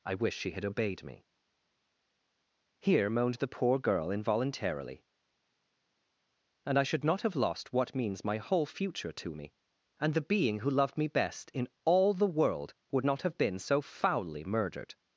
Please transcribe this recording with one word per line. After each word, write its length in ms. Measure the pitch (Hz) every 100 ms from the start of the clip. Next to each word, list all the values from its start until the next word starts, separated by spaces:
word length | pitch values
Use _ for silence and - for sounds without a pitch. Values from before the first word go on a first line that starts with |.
I 120 | 95
wish 220 | 95 110 -
she 140 | 95
had 140 | 92
obeyed 380 | 101 104 110 92
me," 220 | 69 60 _ _ _ _ _ _ _ _ _ _ _ _ _ _ _ _
here 300 | - 156 101
moaned 260 | 117 123
the 180 | 123 131
poor 240 | - 123 135
girl 320 | 113 92 80
involuntarily, 960 | 101 107 110 135 - 98 73 65 67 _ _ _ _ _ _ _ _ _ _ _ _ _ _ _ _ -
"and 140 | 135
I 40 |
should 200 | 135 151
not 180 | 151 190
have 140 | 220 156
lost 380 | 104 82 -
what 220 | 123 127 131
means 280 | 113 95
my 140 | 104 107
whole 280 | - 185 147
future 460 | - 196 - 82
to 240 | - 87 76
me, 160 | 73 _ _ _ _ _
and 140 | 151
the 160 | 151 147
being 300 | 208 131 104
who 180 | 127 135
loved 180 | 139 -
me 120 | 151
best 440 | 135 92 - -
in 140 | 135 127 _
all 300 | - 185 196
the 200 | 185 202
world 400 | 151 135 78 73 - _
would 140 | 135
not 200 | 135 139
have 140 | 175 -
been 200 | 117 92
so 240 | - 143
foully 600 | - - 196 143 87 76
murdered." 500 | 80 110 95 76 - - _